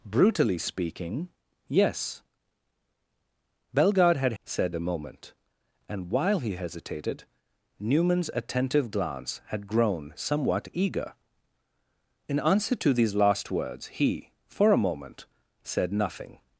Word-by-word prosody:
"Brutally 110 Hz, -, +4 dB
speaking, 90 Hz, -, -4 dB, 0.4 s
yes!" -, -, +1 dB, 1.5 s
Bellegarde 185 Hz, -4 st, +5 dB
had 130 Hz, -3 st, +1 dB
said 85 Hz, -1 st, -2 dB
a 85 Hz, -, -2 dB
moment, 85 Hz, -4 st, -6 dB, 0.5 s
and 95 Hz, -4 st, -6 dB
while 180 Hz, -, +2 dB
he 105 Hz, -8 st, -3 dB
hesitated 85 Hz, -3 st, -6 dB, 0.5 s
Newman's 170 Hz, -, +2 dB
attentive 125 Hz, +2 st, 0 dB
glance 80 Hz, -11 st, -3 dB
had 100 Hz, -2 st, -6 dB
grown 100 Hz, -9 st, +1 dB
somewhat 150 Hz, -1 st, 0 dB
eager. 190 Hz, +1 st, -2 dB, 1.1 s
In 145 Hz, +1 st, 0 dB
answer 210 Hz, +9 st, +3 dB
to 150 Hz, -, +3 dB
these 115 Hz, -5 st, +2 dB
last 100 Hz, 0 st, +3 dB
words -, -, -4 dB
he -, -, -1 dB, 0.2 s
for 210 Hz, +1 st, +4 dB
a 155 Hz, -, +4 dB
moment 70 Hz, -7 st, -5 dB, 0.4 s
said 90 Hz, +2 st, -2 dB
nothing. 105 Hz, -3 st, -3 dB
110 Hz, 110 wpm, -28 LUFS, 90-150 Hz, 1.5 s, Bellegarde